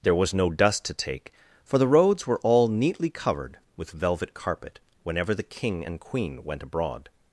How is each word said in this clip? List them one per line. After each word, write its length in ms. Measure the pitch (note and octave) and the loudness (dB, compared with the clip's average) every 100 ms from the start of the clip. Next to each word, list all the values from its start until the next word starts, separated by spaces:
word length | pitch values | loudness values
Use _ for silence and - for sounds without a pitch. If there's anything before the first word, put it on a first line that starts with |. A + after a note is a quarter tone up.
There 120 | G2 | 2
was 180 | F2 F#2+ | 2 2
no 160 | F#2+ F2+ | 2 0
dust 340 | D#2 G#2 - | 4 2 2
to 80 | - | -8
take 380 | E2 - C2+ - _ _ _ | -8 -8 -8 -12 _ _ _
for 120 | _ C3+ | _ 2
the 100 | B2+ | 6
roads 400 | D3+ F#3+ G3+ - | 6 6 2 -2
were 120 | A#2 | 0
all 280 | A2+ A#2+ A#2 | 4 4 4
neatly 420 | A2 C#3+ - E3 | 2 0 0 -6
covered 500 | - C3 D2 C2+ - _ - | -2 -4 -4 -8 -16 _ -12
with 160 | - | -12
velvet 420 | D#2+ F2 F2 - | -2 -2 0 -4
carpet 460 | - - D#2+ - - _ _ | -6 -6 -6 -8 -18 _ _
whenever 300 | E2+ E2 F2 | -6 -2 -2
the 80 | G2+ | -2
King 420 | - - A#2+ F2 | -6 -6 -4 -4
and 180 | D#2+ E2+ | -6 -10
Queen 420 | - C3 F2+ C2 | -6 -4 -4 -6
went 180 | C2 C#2+ | -8 -8
abroad. 480 | C2+ E2 D#2+ A#1+ - _ _ | -6 -4 -4 -6 -16 _ _